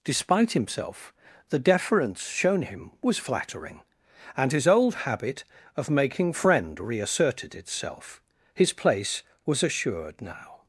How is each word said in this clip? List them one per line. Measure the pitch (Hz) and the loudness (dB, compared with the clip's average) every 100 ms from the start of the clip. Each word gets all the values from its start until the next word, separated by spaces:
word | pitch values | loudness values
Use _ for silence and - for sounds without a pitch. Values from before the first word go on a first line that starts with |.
Despite | - 135 - 185 226 | -2 -4 2 4 4
himself | 160 104 - 92 - - _ - - _ | 2 0 -4 -8 -10 -20 _ -20 -20 _
the | 143 | 2
deference | 127 180 - 214 120 90 - | 4 4 4 2 2 -4 -8
shown | - 180 196 | 0 2 2
him | - 98 92 _ | -2 -8 -14 _
was | 247 - | 0 0
flattering, | - 110 - - - - _ _ _ _ - - | -2 -4 -6 -10 -14 -16 _ _ _ _ -10 -2
and | 135 | 0
his | 147 143 | 4 6
old | 214 254 | 6 4
habit | - - 107 113 139 - - _ - | 0 -4 -2 -4 -8 -16 -20 _ -8
of | 143 | 0
making | 143 139 - 175 | 2 2 0 -2
friend | 156 190 156 82 78 | 2 4 4 0 -8
reasserted | 101 113 101 - 151 - - - | -6 -4 -4 2 2 0 -12 -14
itself. | - - - - - - _ _ _ | -10 -8 -8 -12 -18 -20 _ _ _
His | - 185 | 0 0
place | - 180 101 101 - _ _ - | 2 0 0 -4 -8 _ _ -4
was | 147 | 0
assured | 160 - 127 87 80 - | 0 -2 -4 -4 -8 -12
now. | 95 80 - - | -14 -14 -18 -20